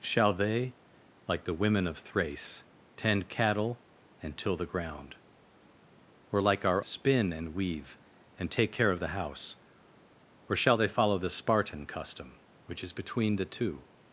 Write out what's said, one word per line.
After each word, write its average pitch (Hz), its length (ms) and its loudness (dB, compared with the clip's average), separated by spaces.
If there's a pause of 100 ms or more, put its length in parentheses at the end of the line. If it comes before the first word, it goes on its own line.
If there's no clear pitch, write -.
Shall 104 300 4
they, 110 420 0 (520)
like 85 160 0
the 87 100 -2
women 101 320 4
of 82 140 -4
Thrace, - 640 -4 (320)
tend 104 340 0
cattle 110 540 0 (360)
and 78 160 -8
till 95 220 0
the 87 80 -2
ground; 76 520 -8 (1120)
or, 101 100 2
like 101 240 2
our 92 180 4
spin 120 520 0
and 80 200 -6
weave, 87 460 -4 (400)
and 90 100 -4
take 113 220 0
care 110 220 2
of 110 80 -4
the 85 160 -4
house? 76 400 -8 (880)
or - 80 0
shall 123 220 6
they 110 100 4
follow 104 320 2
the 90 100 -2
Spartan 95 580 0
custom, 69 520 -10 (280)
which - 180 -8
is 87 80 -10
between 107 420 0
the 95 100 -2
two? 82 400 -4 (280)